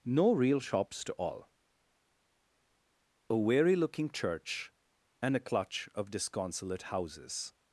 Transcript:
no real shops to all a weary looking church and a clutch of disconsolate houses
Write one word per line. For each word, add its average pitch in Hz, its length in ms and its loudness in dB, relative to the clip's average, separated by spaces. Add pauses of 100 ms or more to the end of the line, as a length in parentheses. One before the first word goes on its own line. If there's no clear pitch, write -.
no 160 300 4
real 135 260 4
shops - 440 -2
to - 100 -6
all - 340 -6 (1800)
a 113 80 2
weary 135 380 4
looking 156 340 0
church - 640 -6 (480)
and 131 140 2
a 123 60 2
clutch - 520 -4
of 101 160 -4
disconsolate 95 760 -4
houses 76 720 -6 (200)